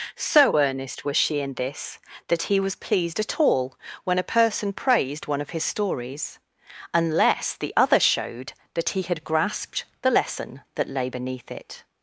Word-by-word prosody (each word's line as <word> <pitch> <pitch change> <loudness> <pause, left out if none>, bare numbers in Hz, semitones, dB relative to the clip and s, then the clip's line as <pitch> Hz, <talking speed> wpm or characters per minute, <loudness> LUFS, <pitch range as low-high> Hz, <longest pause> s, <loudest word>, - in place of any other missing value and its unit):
So 285 - +5
earnest 135 -2 -1
was 145 -1 -1
she 150 -2 +3
in 135 -1 -4
this 130 +3 -5 0.3
that 170 -1 +1
he 200 -1 +2
was 195 -1 -1
pleased 170 0 -1
at 215 - -2
all 130 - +2 0.3
when 180 0 +1
a 185 - +2
person 220 -3 +2
praised 155 - +1
one 145 -1 -1
of 145 - -7
his 165 -1 -2
stories, 140 - -3 0.5
unless 165 -1 +2
the - - -5
other - - +6
showed 125 +3 +1 0.2
that 165 - 0
he 190 -1 -2
had 175 -3 -3
grasped 160 +6 -1 0.2
the 260 - +3
lesson 140 - -1
that - - -1
lay 130 -2 -2
beneath 130 0 -6
it. - - -11
155 Hz, 170 wpm, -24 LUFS, 135-195 Hz, 0.5 s, other